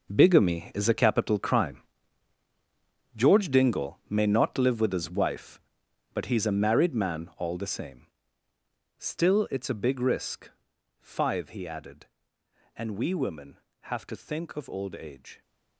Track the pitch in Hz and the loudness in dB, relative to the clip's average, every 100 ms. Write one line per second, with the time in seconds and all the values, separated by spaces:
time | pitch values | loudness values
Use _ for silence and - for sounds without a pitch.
0 | _ 104 180 175 92 85 - - 104 113 | _ 4 6 8 4 0 -6 -2 0 4
1 | 113 - - 104 - 120 78 65 _ _ | 4 2 0 -2 2 0 0 -6 _ _
2 | _ _ _ _ _ _ _ _ _ _ | _ _ _ _ _ _ _ _ _ _
3 | _ 110 123 208 185 131 131 87 69 - | _ 2 6 6 4 4 4 2 -4 -10
4 | _ 107 104 107 143 - 127 113 110 90 | _ 0 4 2 2 2 0 2 0 -2
5 | 80 92 85 71 - - _ _ _ _ | -4 -2 -2 -2 -12 -20 _ _ _ _
6 | _ - - 120 104 101 107 117 170 123 | _ -8 -2 -2 0 0 2 2 2 0
7 | 95 80 85 - 85 87 92 - 73 62 | -2 -4 -8 -8 -6 -4 -6 -8 -10 -14
8 | _ _ _ _ _ _ _ _ _ _ | _ _ _ _ _ _ _ _ _ _
9 | - - 175 202 196 135 - 110 117 135 | -14 0 2 2 0 -4 -6 -2 -2 0
10 | 127 95 - - - _ _ _ _ _ | 0 -2 -4 -14 -18 _ _ _ _ _
11 | - - 143 95 80 98 87 80 71 67 | -12 -4 -2 -2 -6 -10 -10 -10 -12 -20
12 | - _ _ _ _ _ _ - 113 101 | -20 _ _ _ _ _ _ -10 -8 -4
13 | 143 185 113 78 71 - _ _ - 120 | -2 -2 -4 -6 -16 -20 _ _ -8 -8
14 | - 110 - 151 170 - 131 98 98 85 | -6 -12 -8 -8 -6 -10 -8 -8 -8 -8
15 | 78 69 - - _ _ _ | -12 -14 -20 -20 _ _ _